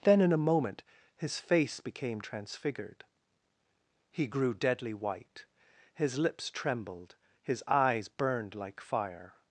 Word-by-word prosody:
Then 200 0 +9
in 180 -2 +7
a - - +5
moment 155 -4 +2 0.3
his - - -3
face 165 -4 +3
became 115 -6 -6
transfigured; 105 0 -7 1.1
he - - -1
grew 130 -4 0
deadly 125 -3 0
white, 100 -3 -7 0.5
his 140 -3 -1
lips 165 +3 0
trembled, 90 -7 -4 0.3
his - - -2
eyes 130 -7 +4
burned 120 -6 -2
like 100 -1 -9
fire. 90 -3 -4
120 Hz, 125 wpm, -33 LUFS, 105-145 Hz, 1.1 s, Then